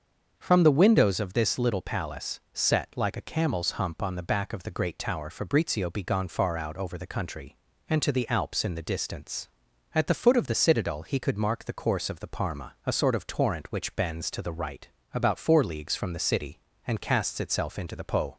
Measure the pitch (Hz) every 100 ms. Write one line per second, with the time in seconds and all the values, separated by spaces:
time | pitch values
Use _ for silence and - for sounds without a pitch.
0 | _ _ _ _ - 180 160 139 208 208
1 | 104 92 95 113 110 - 123 104 - 101
2 | 78 - - - _ - - 101 71 -
3 | 104 104 - 160 160 95 87 - 87 82
4 | 98 90 87 104 98 90 101 92 90 -
5 | - 85 76 - 87 143 170 - 90 101
6 | 90 98 92 - 92 82 78 80 92 85
7 | 87 - 90 - 69 _ _ _ _ 156
8 | 147 127 120 113 76 - 104 82 82 92
9 | - 78 - - - _ _ _ _ 160
10 | - 170 240 262 143 110 - 139 90 76
11 | - 131 - 104 107 117 - - - 95
12 | - 85 - - 92 71 67 - - -
13 | 139 117 - - 127 82 - 101 - -
14 | 87 80 - - 90 82 76 71 - _
15 | _ 120 113 92 - 160 104 78 76 -
16 | 92 82 - 110 71 - _ _ - 113
17 | - 120 - - 95 - 78 - 85 80
18 | - 98 71